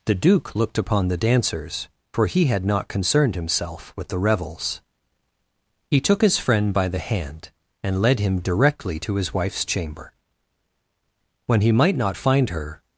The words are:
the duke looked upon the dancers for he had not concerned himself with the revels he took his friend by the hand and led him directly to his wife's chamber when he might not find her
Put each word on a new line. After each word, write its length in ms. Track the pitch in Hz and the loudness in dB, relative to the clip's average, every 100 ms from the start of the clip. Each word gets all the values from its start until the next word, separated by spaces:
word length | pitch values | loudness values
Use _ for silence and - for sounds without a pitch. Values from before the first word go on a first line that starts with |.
the 100 | - | -2
duke 400 | 95 151 202 - | 2 4 4 0
looked 240 | 104 113 - | -2 -2 -2
upon 300 | 101 104 92 | 0 0 0
the 80 | 90 | 0
dancers 720 | 110 123 - 82 78 - - _ _ | 2 2 0 -6 -8 -12 -12 _ _
for 140 | - | -2
he 200 | 120 185 | 0 2
had 200 | 151 98 | 2 2
not 220 | 95 101 - | 0 0 -2
concerned 480 | 98 92 147 139 | -4 0 2 2
himself 580 | 95 82 - - 82 - | -2 -4 -4 -6 -10 -12
with 120 | - - | -12 -6
the 100 | 92 | -2
revels 640 | 101 107 80 80 - - _ _ _ _ _ _ _ _ _ _ | 0 0 -2 -8 -10 -10 _ _ _ _ _ _ _ _ _ _
he 160 | _ 143 | _ 0
took 200 | - 196 | 2 2
his 180 | 208 - | 2 2
friend 340 | - 110 104 | 2 2 2
by 140 | 95 92 | 0 0
the 120 | 90 | -4
hand 520 | - 104 73 78 - _ _ _ | -4 -4 -4 -12 -18 _ _ _
and 180 | 98 92 | -4 0
led 180 | 113 127 | 2 2
him 220 | 101 92 | 0 0
directly 580 | 90 90 143 - 95 80 | 0 2 2 0 -8 -6
to 140 | - | -4
his 180 | 98 90 | -2 -2
wife's 320 | 95 92 - | -2 -4 -4
chamber 480 | - 98 80 76 - _ _ _ _ _ _ _ _ _ _ _ _ _ | -4 -4 -6 -10 -16 _ _ _ _ _ _ _ _ _ _ _ _ _
when 160 | - 113 | 0 4
he 100 | 110 | 4
might 260 | 113 160 156 | 4 4 2
not 200 | 104 | -2
find 340 | 92 131 135 120 | 0 2 2 2
her 320 | 85 76 73 _ | -2 -8 -12 _